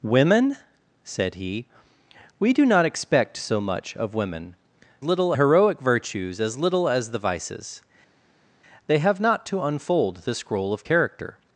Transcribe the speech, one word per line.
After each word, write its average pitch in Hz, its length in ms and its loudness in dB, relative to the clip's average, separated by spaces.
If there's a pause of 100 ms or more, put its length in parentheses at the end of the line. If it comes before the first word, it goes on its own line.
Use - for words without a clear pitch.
"Women!" 180 540 4 (460)
said - 320 -4
he. 95 320 -8 (720)
We 233 140 2
do 285 120 4
not 190 200 6
expect - 520 0
so 107 240 -2
much 98 360 -6
of 107 180 -4
women; 90 400 -6 (480)
little 175 300 0
heroic 156 460 4
virtues 107 600 -2
as 110 180 -4
little 175 300 0
as 123 220 -2
the 117 80 -8
vices. - 640 -6 (1040)
They 151 120 2
have 190 220 0
not 220 260 0
to 185 160 -4
unfold 143 600 -2
the 120 120 -4
scroll 98 380 -4
of 104 120 -6
character. - 560 -2 (180)